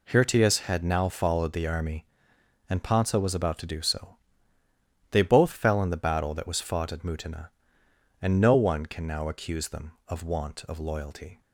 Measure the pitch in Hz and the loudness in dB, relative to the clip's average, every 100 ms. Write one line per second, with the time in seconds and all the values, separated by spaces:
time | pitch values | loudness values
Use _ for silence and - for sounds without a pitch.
0 | - 123 127 117 107 - - 87 87 90 | 2 2 4 4 4 4 0 -2 0 0
1 | 92 - 87 85 82 85 80 82 80 78 | 0 0 0 2 0 -2 -4 -2 -4 -6
2 | _ _ _ _ _ _ _ 92 - 113 | _ _ _ _ _ _ _ -4 2 2
3 | 110 107 95 92 85 78 85 80 - - | 2 0 0 -2 -2 -4 -8 -4 -4 -4
4 | - _ _ _ _ _ _ _ _ _ | -8 _ _ _ _ _ _ _ _ _
5 | _ 107 92 127 170 - 113 101 95 85 | _ 2 6 6 6 2 2 2 0 0
6 | 82 80 76 76 - 85 - 87 80 76 | 0 0 -2 -6 -6 -6 -4 -4 -4 -6
7 | 87 80 82 78 82 _ _ _ _ _ | -8 -8 -8 -12 -14 _ _ _ _ _
8 | _ _ 95 95 110 131 101 78 78 - | _ _ 0 6 6 6 4 0 -4 -8
9 | 80 78 78 78 - 80 - 76 76 _ | -6 -4 -6 -8 -8 -6 -6 -10 -14 _
10 | - 82 82 82 73 - - 80 80 78 | -10 -8 -4 -4 -4 -12 -12 -8 -6 -6
11 | 73 - 78 - _ | -8 -14 -16 -18 _